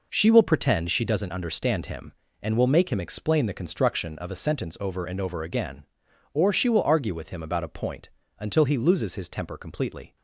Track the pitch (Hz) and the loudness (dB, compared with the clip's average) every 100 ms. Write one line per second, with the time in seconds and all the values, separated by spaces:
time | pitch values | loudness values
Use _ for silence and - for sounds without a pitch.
0 | _ - 214 226 - 160 139 92 85 - | _ 2 8 8 6 2 4 2 0 -2
1 | 107 104 92 92 85 - 127 98 - 69 | 0 0 0 -4 -4 -2 -2 -2 -4 -10
2 | 73 _ _ _ 110 110 127 151 185 101 | -10 _ _ _ -2 2 4 4 2 -2
3 | 87 - - 160 110 - 90 - 127 - | -2 -2 2 2 0 -4 -8 0 0 0
4 | 82 78 87 92 - 151 85 - 98 90 | -6 -8 -6 -2 -2 -2 -6 -6 -6 -4
5 | 85 95 95 85 80 120 80 69 - _ | -6 -4 -4 -4 -4 -4 -6 -10 -20 _
6 | _ _ _ 147 196 - 247 220 - 160 | _ _ _ 0 2 2 2 2 4 2
7 | 117 82 - 87 80 85 82 - 98 73 | 0 -4 -6 -8 -2 -2 -4 -6 -6 -8
8 | - _ _ _ 107 156 135 139 135 190 | -14 _ _ _ -2 2 2 2 2 2
9 | 104 - 87 - 90 78 82 - 127 73 | 0 -4 -6 -6 -8 -10 -12 -6 -6 -6
10 | 65 _ | -16 _